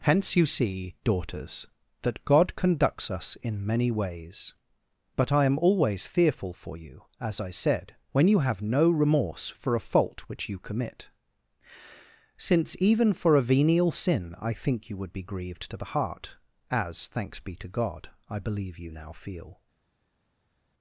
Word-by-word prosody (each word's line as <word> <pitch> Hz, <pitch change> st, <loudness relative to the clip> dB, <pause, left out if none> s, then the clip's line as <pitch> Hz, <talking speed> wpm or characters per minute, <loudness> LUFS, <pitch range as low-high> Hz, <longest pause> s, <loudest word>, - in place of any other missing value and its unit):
Hence 195 Hz, +1 st, +4 dB
you 170 Hz, -3 st, +5 dB
see, 95 Hz, -9 st, +1 dB
daughters, 95 Hz, -8 st, -3 dB, 0.3 s
that 120 Hz, -3 st, -4 dB
God 150 Hz, +5 st, +5 dB
conducts 180 Hz, -4 st, +1 dB
us -, -, +1 dB
in 105 Hz, -4 st, -6 dB
many 120 Hz, +3 st, 0 dB
ways: 90 Hz, -5 st, -5 dB, 0.6 s
but 130 Hz, +1 st, +1 dB
I 145 Hz, -1 st, +5 dB
am 135 Hz, +2 st, +2 dB
always 160 Hz, -, +3 dB
fearful 150 Hz, -, +1 dB
for 80 Hz, -, -12 dB
you 80 Hz, -5 st, -17 dB, 0.2 s
(as 110 Hz, -3 st, -1 dB
I 90 Hz, -, -6 dB
said), 90 Hz, -, +1 dB, 0.2 s
when 140 Hz, +6 st, +5 dB
you 205 Hz, 0 st, +5 dB
have 115 Hz, -8 st, -1 dB
no 135 Hz, +10 st, +4 dB
remorse 150 Hz, -4 st, +2 dB
for 120 Hz, -3 st, -2 dB
a 115 Hz, -, -4 dB
fault -, -, +1 dB
which -, -, -7 dB
you 100 Hz, -, -5 dB
commit; 110 Hz, +5 st, -7 dB, 1.2 s
since 165 Hz, -3 st, +3 dB
even 220 Hz, +3 st, +4 dB
for 165 Hz, -3 st, +4 dB
a 140 Hz, -, +5 dB
venial 160 Hz, +7 st, +4 dB
sin, 115 Hz, -, +1 dB
I 115 Hz, +1 st, -2 dB
think 115 Hz, 0 st, -4 dB
you 100 Hz, -, -8 dB
would 95 Hz, -2 st, -9 dB
be 95 Hz, -, -7 dB
grieved 90 Hz, -2 st, -8 dB
to -, -, -9 dB
the -, -, -10 dB
heart, -, -, -4 dB, 0.4 s
as, -, -, 0 dB
thanks -, -, -6 dB
be 95 Hz, -, -11 dB
to 95 Hz, -, -12 dB
God, 95 Hz, -5 st, -5 dB, 0.2 s
I 105 Hz, -, -6 dB
believe 100 Hz, -4 st, -6 dB
you 85 Hz, -1 st, -11 dB
now 80 Hz, 0 st, -14 dB
feel. 85 Hz, 0 st, -13 dB
115 Hz, 165 wpm, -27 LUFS, 95-150 Hz, 1.2 s, you